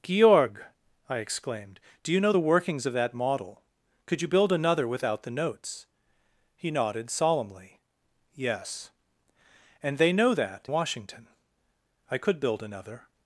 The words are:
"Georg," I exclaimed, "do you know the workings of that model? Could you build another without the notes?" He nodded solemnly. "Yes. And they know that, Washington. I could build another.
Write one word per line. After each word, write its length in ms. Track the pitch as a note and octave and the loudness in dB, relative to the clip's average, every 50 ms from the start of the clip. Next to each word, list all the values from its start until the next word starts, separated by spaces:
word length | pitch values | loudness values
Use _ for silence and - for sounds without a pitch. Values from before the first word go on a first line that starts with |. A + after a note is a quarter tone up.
| - | -4
"Georg," 600 | - F3+ G3+ A3 A3 G3+ D#3+ C3 A2+ G2+ - - - _ _ _ _ _ _ _ - | -2 4 6 8 8 10 8 6 2 -4 -14 -18 -20 _ _ _ _ _ _ _ -6
I 80 | C3 | -6
exclaimed, 640 | A#2 G#2+ - - - - C3+ A#2 G#2+ G#2 G2 G2 - _ - - _ _ | -6 -4 -6 -10 -8 -6 -8 -8 -8 -10 -16 -20 -20 _ -20 -20 _ _
"do 80 | D#3+ | 0
you 80 | E3+ F#3+ | 0 2
know 140 | G3 G#3+ | 2 4
the 80 | G#3 F3+ | 2 2
workings 480 | D#3+ D#3 E3 F3 F3 - D#3 C3+ A#2 | 4 4 4 4 2 0 -6 -4 -4
of 60 | C#3 | -2
that 220 | A#2+ B2 A#2+ A#2+ A#2+ | 0 0 -2 -2 -2
model? 480 | A#2+ B2 C3 C#3 C3 G2 F2+ - _ _ _ _ _ _ _ _ _ _ | -4 -2 -2 -2 -2 -6 -12 -16 _ _ _ _ _ _ _ _ _ _
Could 160 | - F3 C#3 | -6 -4 -4
you 60 | E3 D#3 | -2 0
build 240 | F3 F#3+ G#3 F#3+ | 2 2 4 4
another 340 | F#3+ D3+ D#3 E3 E3+ D#3+ C3 | 2 2 2 2 2 2 0
without 360 | A#2 B2+ B2 - A2+ G#2+ - | -2 -2 -2 -2 -2 -2 -4
the 80 | - B2+ | -6 -8
notes?" 560 | A#2+ C#3+ E3 D3+ G#2+ - - - - - - _ _ _ _ _ _ _ _ _ _ _ _ _ _ | -6 -4 -4 -4 -6 -8 -12 -14 -14 -14 -18 _ _ _ _ _ _ _ _ _ _ _ _ _ _
He 140 | _ - E3 | _ -8 -4
nodded 400 | D3+ C#3+ A#2 G#2+ G#2 A2 A#2 A#2 | -2 0 0 0 -2 -6 -8 -8
solemnly. 720 | - - E3 D#3+ E3 D3 A2+ G2+ F#2+ F#2 F#2 G2 _ _ _ _ _ _ _ _ _ _ _ _ _ | -2 2 2 2 2 2 -2 -6 -12 -18 -20 -20 _ _ _ _ _ _ _ _ _ _ _ _ _
"Yes. 560 | C#3 C3 B2 A2 F#2 - - - - - - _ _ _ _ _ _ _ _ _ _ _ _ _ _ _ _ _ _ | -4 -2 -2 -2 -2 -6 -12 -12 -12 -14 -18 _ _ _ _ _ _ _ _ _ _ _ _ _ _ _ _ _ _
And 160 | - C#3+ C#3+ C#3 | -6 -6 2 4
they 140 | D#3+ E3+ | 4 4
know 220 | F3+ G3+ A3+ B3+ A#3 | 6 4 2 2 2
that, 340 | D#3 A2+ F#2+ F#2+ - - - | 0 -2 -4 -6 -14 -8 -4
Washington. 580 | C#3+ E3 E3 - - B2 G2+ - - - A2+ _ _ _ _ _ _ _ _ _ _ _ _ _ _ _ _ _ | -2 -2 -2 -4 -6 -10 -10 -16 -18 -20 -20 _ _ _ _ _ _ _ _ _ _ _ _ _ _ _ _ _
I 80 | C3 C3 | -6 -2
could 220 | - G#3+ F#3+ D3+ | -2 -2 -2 0
build 220 | C3+ B2+ A2 G#2 | 0 -2 -2 -2
another. 420 | A2 G#2 G2+ G2 F#2 G#2 A2+ B2 - _ _ _ _ | -6 -12 -12 -14 -14 -14 -16 -18 -20 _ _ _ _